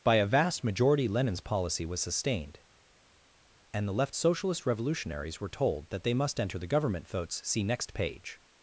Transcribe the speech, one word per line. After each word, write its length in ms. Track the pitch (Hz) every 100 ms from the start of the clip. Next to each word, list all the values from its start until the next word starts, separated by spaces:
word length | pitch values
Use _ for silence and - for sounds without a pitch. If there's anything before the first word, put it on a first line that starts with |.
By 120 | -
a 100 | 113
vast 380 | 101 135 175 -
majority 440 | 113 98 127 147 120
Lenin's 340 | 107 131 85
policy 440 | - 104 87 -
was 160 | 82 90
sustained, 560 | - - 143 107 73 - _ _ _ _ _ _ _ _ _ _ _
and 140 | 107 104
the 40 |
Left 240 | 101 139
Socialist 540 | - 165 170 190 170 131
Revolutionaries 720 | 110 123 160 - 73 73 -
were 80 | 101
told 420 | - 131 76 76
that 120 | 98
they 100 | 120
must 280 | 123 143 -
enter 180 | 98 90
the 80 | 90
government.... 400 | 151 147 87 -
votes 340 | 95 85 - -
See 160 | 113
next 300 | 101 123 -
page. 480 | - 87 - - - _ _